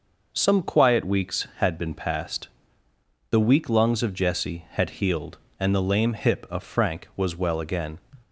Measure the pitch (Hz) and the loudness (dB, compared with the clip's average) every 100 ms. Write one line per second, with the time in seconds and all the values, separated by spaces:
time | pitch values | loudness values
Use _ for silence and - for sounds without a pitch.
0 | _ _ _ - - 202 - 156 131 120 | _ _ _ -2 2 2 2 4 6 4
1 | 90 98 90 - - - 95 82 82 76 | 2 -2 -2 -6 -8 -2 -2 0 -6 -4
2 | 85 78 85 - - _ _ _ _ _ | -4 -4 -6 -12 -14 _ _ _ _ _
3 | _ _ _ 113 110 147 - 110 117 113 | _ _ _ 2 4 4 4 2 2 2
4 | 113 92 90 87 90 85 - - 92 - | -2 0 0 0 -6 -8 -8 -4 -4 0
5 | 95 82 78 - _ _ 95 98 95 101 | -2 0 -4 -14 _ _ 0 2 2 0
6 | 117 110 123 - - 90 - - 101 82 | 0 0 0 -2 -6 -10 -4 -2 0 -2
7 | - - 95 85 90 80 80 90 78 80 | -10 -4 -4 0 -2 -2 -2 -4 -4 -10
8 | _ - _ | _ -20 _